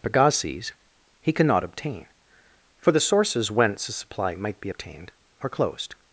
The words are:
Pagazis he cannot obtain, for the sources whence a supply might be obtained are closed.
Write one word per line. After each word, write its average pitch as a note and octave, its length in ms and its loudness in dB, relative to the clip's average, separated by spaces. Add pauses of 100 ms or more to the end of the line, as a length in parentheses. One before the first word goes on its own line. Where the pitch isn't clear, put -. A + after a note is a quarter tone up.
Pagazis C3 680 2 (500)
he D#3+ 100 0
cannot C#3 320 4
obtain, F#2 440 -10 (720)
for - 120 6
the D#3 80 4
sources D3+ 520 2
whence G#2+ 360 2
a - 40 -10
supply F#2+ 440 -4
might G2+ 240 -6
be G2 100 -8
obtained E2+ 460 -12 (280)
are C3+ 80 -6
closed. - 460 -4 (180)